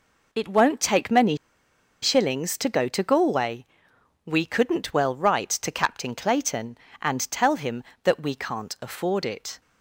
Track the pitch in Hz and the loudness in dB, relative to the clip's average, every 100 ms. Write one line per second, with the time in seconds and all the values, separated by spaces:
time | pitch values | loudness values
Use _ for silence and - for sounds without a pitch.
0 | _ _ _ 226 208 202 254 - - 196 | _ _ _ -6 0 4 4 4 2 2
1 | - 233 220 151 _ _ _ _ _ _ | 4 4 4 0 _ _ _ _ _ _
2 | - 262 170 131 175 - 269 151 123 - | 2 2 2 -2 -4 -4 -2 0 -2 -2
3 | 190 285 339 147 117 117 - _ _ _ | 2 4 4 2 -2 -6 -16 _ _ _
4 | _ _ - 160 170 - 247 339 - 147 | _ _ -2 -2 0 0 0 0 -2 0
5 | 139 131 196 147 101 - - - - - | 0 2 2 2 -2 -4 -4 -2 -2 -2
6 | 127 117 202 262 - 123 113 120 - - | -10 -4 -2 0 -2 -6 -8 -14 -20 -6
7 | 147 131 - - 254 294 139 120 - _ | -4 -4 -6 0 0 2 -4 -8 -12 _
8 | - 165 147 131 - 117 107 - 120 - | -2 0 -4 -6 -8 -8 -8 -12 -12 -6
9 | 175 196 131 101 - - _ _ | -4 -2 -4 -8 -12 -16 _ _